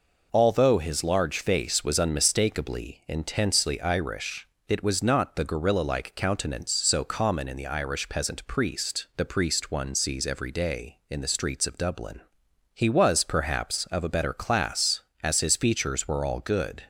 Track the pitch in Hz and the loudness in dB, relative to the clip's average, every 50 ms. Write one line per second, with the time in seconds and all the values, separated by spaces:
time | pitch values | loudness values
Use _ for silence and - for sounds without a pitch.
0 | _ _ _ _ _ _ - 113 117 117 104 120 131 135 120 90 78 85 76 71 | _ _ _ _ _ _ 4 6 6 6 6 6 6 6 6 4 2 0 -2 0
1 | - 82 90 95 90 76 - - - - 95 73 58 - - - - 73 73 90 | 2 2 4 4 2 2 -2 -2 2 2 2 2 2 0 -2 -2 0 2 2 2
2 | 85 82 76 73 - - - - 107 107 - - 71 - 62 60 - - - _ | 2 2 2 2 2 2 4 4 2 2 0 -2 -6 -4 -6 -8 -8 -10 -14 _
3 | _ - 80 80 80 - - - 107 98 - - - 78 71 - - 87 87 95 | _ -6 -6 -4 -4 -2 -2 0 0 2 2 2 2 0 -4 -2 0 0 0 0
4 | 80 60 53 50 - - - - - _ _ _ _ - 104 101 - 104 98 87 | 0 -4 -6 -6 -8 -8 -8 -10 -14 _ _ _ _ -2 -2 0 2 0 0 2
5 | 101 117 135 135 92 - _ - 78 - 85 78 78 95 101 92 80 71 65 65 | 2 2 4 2 2 0 _ -4 -2 -2 -2 0 2 2 2 2 2 0 -2 -2
6 | - - _ - - 92 104 - - - 65 58 80 - - - - - - 78 | -4 -8 _ -2 0 0 0 0 -2 -6 -6 -6 -6 -4 -4 0 2 2 2 2
7 | - - - - 113 110 92 76 67 65 65 67 69 67 71 76 71 67 69 - | 0 -4 -2 0 0 2 2 0 -2 -6 -6 -8 -6 -6 -4 -4 -4 -4 -4 -6
8 | - - - - 76 - 82 - - - - - 123 85 - - - - - - | -6 -4 -4 -4 -4 -4 -6 -8 -10 -4 0 0 0 0 0 -4 -6 -4 -6 -6
9 | - _ _ - 82 - - 101 90 78 - - - - - 73 67 67 67 - | -8 _ _ -4 -4 -2 0 0 0 2 0 -2 -4 -4 -4 -4 -4 -2 -2 -2
10 | - - 67 65 69 71 67 - 65 64 71 85 87 85 69 60 60 - - _ | -2 -2 -2 -4 -4 -4 -4 -4 -6 -6 -2 -2 -2 -2 -2 -4 -8 -14 -18 _
11 | _ _ 76 71 65 64 - - - 73 67 - - - - - 85 90 - - | _ _ -8 -6 -4 -4 -2 -2 -2 -4 -2 -2 -4 -4 -2 -4 -4 -4 -2 -4
12 | 57 52 50 - - _ _ _ _ _ _ _ _ _ _ - 120 113 117 170 | -10 -10 -10 -14 -18 _ _ _ _ _ _ _ _ _ _ 0 0 4 4 6
13 | 196 117 85 - - - - 82 71 76 71 60 57 - - - - - - 90 | 4 6 4 2 0 2 0 0 0 0 -2 -2 -2 -4 -6 -6 -4 -4 -4 -2
14 | 82 82 - 82 78 69 - - - - 117 107 71 55 - - - - - - | -2 0 0 0 0 -2 -4 -6 -2 0 0 0 0 -2 -2 -2 0 0 0 -2
15 | _ _ _ _ - 80 - - - 78 - - - 117 113 - - 69 67 65 | _ _ _ _ -4 -2 0 0 2 0 0 2 2 2 2 2 -2 -2 -2 -4
16 | - - 76 71 71 69 62 62 - - 104 98 69 50 - - - | -2 -2 -2 -2 0 -2 -4 -4 -2 0 0 0 0 -4 -8 -12 -16